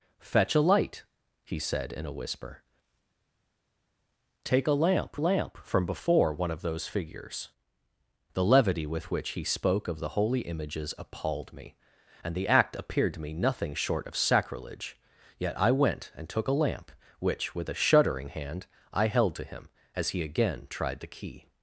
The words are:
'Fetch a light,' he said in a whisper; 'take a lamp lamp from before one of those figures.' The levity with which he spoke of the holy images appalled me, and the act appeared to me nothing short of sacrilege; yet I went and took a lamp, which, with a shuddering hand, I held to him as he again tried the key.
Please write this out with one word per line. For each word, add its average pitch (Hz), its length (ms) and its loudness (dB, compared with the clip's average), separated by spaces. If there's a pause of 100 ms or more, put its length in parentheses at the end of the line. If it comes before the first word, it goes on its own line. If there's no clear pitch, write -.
(180)
'Fetch - 360 2
a 151 60 6
light,' 175 420 2 (400)
he 80 160 -4
said 69 340 -2
in 80 140 -4
a 73 40 -4
whisper; 65 520 -8 (1800)
'take 135 220 2
a 147 60 2
lamp 147 440 2
lamp 160 420 0
from 92 300 0
before 90 440 4
one 82 200 0
of 82 100 -4
those 80 260 -4
figures.' - 640 -6 (880)
The 92 100 2
levity 101 400 4
with 80 240 -4
which 80 220 -2
he 85 120 -6
spoke - 440 0
of 82 100 -4
the 78 160 -6
holy 117 280 0
images 78 580 -6
appalled 76 520 -6
me, - 240 -14 (480)
and 85 120 -4
the 92 120 -2
act 123 280 4
appeared 101 400 0
to 80 60 -8
me 76 120 -6
nothing 85 400 0
short - 320 -2
of - 100 -12
sacrilege; - 840 -2 (380)
yet 90 200 -4
I 104 120 4
went 131 440 0
and 82 140 -10
took - 180 -2
a 139 100 0
lamp, 127 340 -2 (280)
which, - 360 -2
with 85 120 -2
a - 140 -6
shuddering 69 480 4
hand, 76 380 -6 (260)
I 107 140 2
held 107 300 2
to 73 60 -6
him - 280 -12 (240)
as 87 140 -2
he 90 120 -2
again 76 480 0
tried 67 300 -4
the - 80 -12
key. - 400 -12 (160)